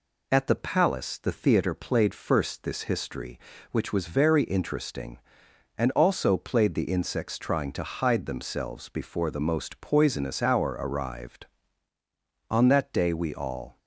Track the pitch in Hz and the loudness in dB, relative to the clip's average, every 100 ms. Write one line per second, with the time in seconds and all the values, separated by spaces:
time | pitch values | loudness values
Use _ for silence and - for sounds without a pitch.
0 | _ _ _ 135 - 107 - 185 170 65 | _ _ _ 0 2 0 0 2 2 0
1 | - - 104 - - 107 90 80 - 120 | -6 -4 -4 0 4 4 4 -4 0 2
2 | 104 - - 123 - - - - - 92 | 2 0 2 2 2 -6 -8 -6 -4 -4
3 | - 67 62 60 - - - 117 - 101 | -4 -8 -10 -12 -20 -20 -4 -4 0 -2
4 | 85 104 151 156 120 95 87 69 - 65 | 0 2 4 2 2 0 -2 -6 -6 -10
5 | 58 58 _ _ _ _ _ - 120 - | -10 -12 _ _ _ _ _ -2 0 4
6 | 175 185 117 92 - 120 104 82 - 92 | 2 2 0 0 0 2 2 0 0 -2
7 | 87 90 - - - 82 71 71 78 - | -2 -6 -6 -10 -4 -2 -2 -6 -8 -2
8 | 127 117 73 127 - - 60 60 - 80 | 0 0 -2 -8 -6 -6 -6 -8 -8 -8
9 | - 87 82 71 78 80 - - - 147 | -6 -2 -2 0 0 0 -4 -14 0 2
10 | 151 78 69 - 120 120 73 60 67 69 | 2 0 -4 -2 0 0 0 -4 -4 -2
11 | 65 60 60 - - _ _ _ _ _ | -4 -8 -14 -16 -20 _ _ _ _ _
12 | _ _ _ _ _ 113 123 139 - - | _ _ _ _ _ 4 6 4 2 0
13 | 87 82 82 - 69 65 60 _ | 0 0 -4 -4 -6 -6 -10 _